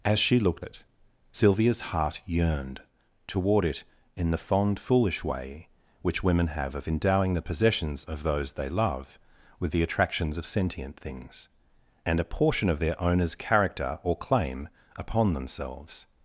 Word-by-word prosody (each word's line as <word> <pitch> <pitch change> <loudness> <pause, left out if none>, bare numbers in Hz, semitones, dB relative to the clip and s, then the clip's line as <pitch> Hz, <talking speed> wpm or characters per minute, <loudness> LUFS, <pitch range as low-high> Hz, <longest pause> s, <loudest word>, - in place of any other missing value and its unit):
As 105 0 +3
she 125 +3 +6
looked 90 -7 0
it, - - -13 0.5
Sylvia's 110 +4 +4
heart 80 -1 -2
yearned 80 -6 -1 0.5
toward 100 +1 +2
it 80 - -2 0.3
in 85 -2 -1
the 80 - +1
fond, 100 +3 +1
foolish 120 -8 +2
way 65 +6 -7 0.3
which - - 0
women 85 -2 +3
have 70 -3 -5
of - - -8
endowing 95 +4 +2
the 85 - 0
possessions 85 -7 +1
of 75 -2 -8
those 75 -3 -1
they - - -5
love 65 +1 -2 0.4
with - - -3
the 85 - +2
attractions 80 -1 0
of 85 - -6
sentient 95 -5 -1
things, 65 -1 -10 0.6
and 80 0 +1
a 85 - 0
portion 150 - +1
of 80 -4 0
their 80 +2 -1
owner's 90 -1 +2
character - - +1
or - - 0
claim 65 +2 -1 0.3
upon 110 -5 +1
themselves. 65 -2 -5
85 Hz, 155 wpm, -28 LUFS, 75-95 Hz, 0.6 s, she